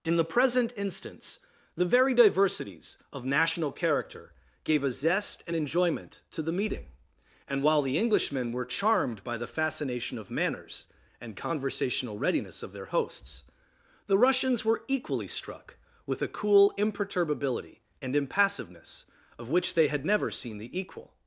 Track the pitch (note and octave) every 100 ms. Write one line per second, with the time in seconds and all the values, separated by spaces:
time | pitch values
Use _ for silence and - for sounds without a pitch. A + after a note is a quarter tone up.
0 | E3 E3+ D#3+ A#3+ C4 B3+ A#3 - G3+ -
1 | G#2+ F2 - - _ _ _ - F3 A#3+
2 | C4 A#3+ A3 D#3 G3 - G#2+ F2 - -
3 | _ C#3 B2 C#3+ D#3+ - D3+ - E3+ C#3
4 | A2 F2 E2+ - _ _ - D3+ C3+ A#2+
5 | D3+ F#3+ - - - E3 C#3+ E3+ F3+ C3
6 | F2+ - _ - D3+ F3 G#3+ C3 - -
7 | _ _ _ _ - C#3 C#3+ D#3 C3+ C#3+
8 | A3+ G#3 - C#3 A#2+ A#2+ B2 - G#3 G#3
9 | C#3 A2 B2 A#2 A#2 - D#3 - C#3+ B2
10 | - A#2+ G#2 B2 F3 G#2 E2 - - _
11 | _ _ A#2 G2 C3+ D#3 C3 - C3 -
12 | A#2+ G#2 D3 E3 G2+ - G#2 G2 F#2+ E3+
13 | B2 - - - - _ _ _ _ _
14 | - G3 B3+ B3+ C4 B3 A3 A3+ - C4+
15 | - C3 G2 - - E2+ - - _ _
16 | - C3+ C3+ - G#3 G3+ G3+ G3+ G#3+ G#3
17 | G3 F#3 D#3+ C3+ C3+ A#2 E2 - _ _
18 | B2+ C#3+ C3+ - G3 - F2+ F2 - -
19 | - _ _ - A#2+ E3+ F3+ E3+ D3 C#3+
20 | C#3+ G#3 B2+ - A#2+ G#2 A#2+ F3 F#3 -
21 | - _